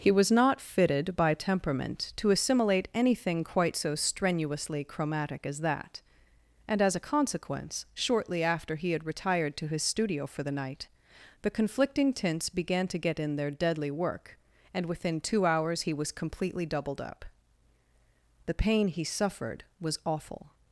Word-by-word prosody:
He -, -, +6 dB
was 200 Hz, +1 st, +6 dB
not 250 Hz, +4 st, +7 dB
fitted 175 Hz, 0 st, +2 dB
by 160 Hz, -2 st, +5 dB
temperament 155 Hz, -3 st, -2 dB
to 210 Hz, -2 st, +3 dB
assimilate 200 Hz, -2 st, +4 dB
anything 220 Hz, -9 st, +2 dB
quite 170 Hz, 0 st, +1 dB
so 150 Hz, -3 st, 0 dB
strenuously 155 Hz, -4 st, 0 dB
chromatic 150 Hz, -2 st, -4 dB
as 140 Hz, +1 st, -5 dB
that, 155 Hz, -3 st, -3 dB, 0.7 s
and, 215 Hz, -1 st, +2 dB
as 195 Hz, -2 st, +5 dB
a 175 Hz, -, -3 dB
consequence, 295 Hz, -2 st, -2 dB
shortly 210 Hz, -8 st, +1 dB
after 165 Hz, -1 st, 0 dB
he 175 Hz, +3 st, -2 dB
had 160 Hz, -1 st, -2 dB
retired 160 Hz, -2 st, -1 dB
to 160 Hz, -, -4 dB
his 155 Hz, -1 st, -2 dB
studio 210 Hz, -9 st, +1 dB
for -, -, -8 dB
the 140 Hz, 0 st, -4 dB
night, 135 Hz, 0 st, -6 dB, 0.5 s
the 210 Hz, -, +1 dB
conflicting 270 Hz, +6 st, +2 dB
tints 165 Hz, -8 st, -1 dB
began 180 Hz, +1 st, 0 dB
to 180 Hz, -1 st, -4 dB
get 165 Hz, -1 st, -1 dB
in 150 Hz, -1 st, -2 dB
their 145 Hz, 0 st, -2 dB
deadly 155 Hz, -1 st, -1 dB
work, 160 Hz, +3 st, -5 dB, 0.3 s
and 180 Hz, -2 st, -2 dB
within 170 Hz, -1 st, -3 dB
two 205 Hz, +4 st, +1 dB
hours 165 Hz, 0 st, +2 dB
he 165 Hz, -4 st, -2 dB
was 150 Hz, 0 st, -3 dB
completely 175 Hz, +2 st, -4 dB
doubled 145 Hz, -3 st, -4 dB
up. -, -, -11 dB, 1.2 s
The 165 Hz, -, -2 dB
pain 215 Hz, +3 st, +3 dB
he 170 Hz, -3 st, -3 dB
suffered 195 Hz, +5 st, -3 dB, 0.2 s
was 160 Hz, -3 st, -2 dB
awful. 155 Hz, -2 st, -5 dB
170 Hz, 160 wpm, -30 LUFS, 155-195 Hz, 1.2 s, not